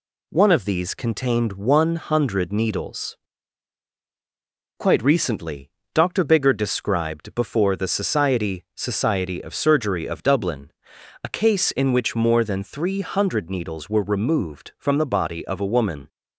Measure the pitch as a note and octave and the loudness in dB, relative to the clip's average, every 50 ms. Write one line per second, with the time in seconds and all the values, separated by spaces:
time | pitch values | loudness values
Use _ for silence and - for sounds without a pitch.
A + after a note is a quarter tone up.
0 | _ _ _ _ _ _ - D3+ G3+ G#3 F3+ C3 F#2+ G#2 G2 F2+ F2+ - - - | _ _ _ _ _ _ 2 4 6 6 4 2 2 0 -2 -2 -2 -4 -6 -4
1 | - A#2 G#2+ - B2+ B2+ A#2 A#2+ A#2 A2 F#2+ G2 G2+ A#2+ C#3+ D3+ D#3+ E3 E3 D#3+ | -4 -4 -2 -2 -2 0 0 2 0 0 -2 -2 0 2 4 4 4 2 -2 -4
2 | - - D#3 D#3 D3+ A#2 F#2+ G2 F2+ F2 G2+ G#2+ A2+ A2+ F#2+ F2+ D#2 E2 - - | -4 -2 0 0 2 2 0 -2 -2 0 0 0 0 0 -2 -2 -4 -6 -10 -12
3 | - - - _ _ _ _ _ _ _ _ _ _ _ _ _ _ _ _ _ | -12 -12 -14 _ _ _ _ _ _ _ _ _ _ _ _ _ _ _ _ _
4 | _ _ _ _ _ _ _ _ _ _ _ _ _ _ _ _ - G3 E3+ - | _ _ _ _ _ _ _ _ _ _ _ _ _ _ _ _ 2 2 2 4
5 | G#2+ C3+ D#3+ E3 - - A2+ F2 F2 D#2+ D2+ C#2 C2+ _ _ _ _ _ _ D3+ | 4 2 2 2 2 -2 -4 -4 -4 -8 -8 -8 -12 _ _ _ _ _ _ 2
6 | E3 F3+ _ - E3 C3+ D#3+ D3+ C3+ C#3 B2 F#2 G#2+ G2 - - _ G#2+ F#2+ F2 | 2 2 _ -2 4 4 4 4 6 2 2 2 -2 -4 -4 -6 _ 0 0 0
7 | E2 D#2 D#2+ D2+ - - _ - A#2+ - - A#2 G#2 G2 F#2+ F2 F#2+ F2+ - - | 0 -4 -6 -8 -12 -8 _ -4 -4 -2 0 2 2 2 2 0 -2 -4 -2 -4
8 | G2 - - D3+ C#3+ C#3 C3 A#2 A2 G2+ F#2+ F2+ _ _ _ - - B2+ A2 - | -4 -2 0 0 2 2 2 0 0 -2 -4 -6 _ _ _ -10 -8 -6 -4 0
9 | C3+ A#2 G2+ F#2+ F#2 F2 F#2 E2 - D#2+ - - - D#3 D3+ C3+ A2+ G#2 F#2+ F2 | 0 0 2 0 -2 -4 -6 -8 -8 -10 -10 -2 2 2 2 2 2 -2 -2 -2
10 | D#2 D#2+ E2 D#2+ _ C#3 C#3 B2 - F2+ D2+ C2+ C#2 C#2+ _ _ _ _ - - | -2 -6 -6 -2 _ 0 0 2 0 -2 -4 -4 -10 -18 _ _ _ _ -20 -20
11 | - - - - - - - - G#3+ A3+ G#3+ F#3+ - - - - C3+ C3+ B2 B2 | -20 -20 -16 -14 -12 -10 -6 0 2 2 2 2 -2 -2 -2 0 0 2 2 2
12 | A#2+ - - A#2 A2+ A#2 A#2 A#2 A2+ G#2+ G2 F#2+ G2+ - - C#3+ D#3+ F#3+ G3 G3 | 0 0 -2 0 2 4 4 2 2 0 -2 -4 -4 -6 -6 -4 -4 -2 -2 -4
13 | F#3 - - G3 G#3 F#3 B2 A2 E2+ E2 F#2+ F#2 E2+ E2+ D#2+ D#2+ D2 - G#2+ G#2+ | -6 -2 0 0 0 2 0 -2 -2 -2 -6 -4 -4 -6 -8 -8 -6 0 0 0
14 | G2 F#2 G#2 G2 G#2+ C3+ E3 C#3+ G2 D#2 D2+ - - - _ _ _ C#3+ C#3 C#3+ | 2 2 0 0 2 0 0 0 0 -4 -6 -12 -16 -20 _ _ _ 0 0 0
15 | D#3 B2+ G#2+ F#2+ E2+ D#2 E2+ E2 D#2 - F#2+ F2 G2+ G2 A2 B2 A2+ F#2+ D#2+ C#2+ | 0 0 0 0 0 -2 -4 -6 -4 -6 -4 -4 -2 0 2 2 2 0 -2 -6
16 | C#2 - _ _ _ _ _ | -10 -14 _ _ _ _ _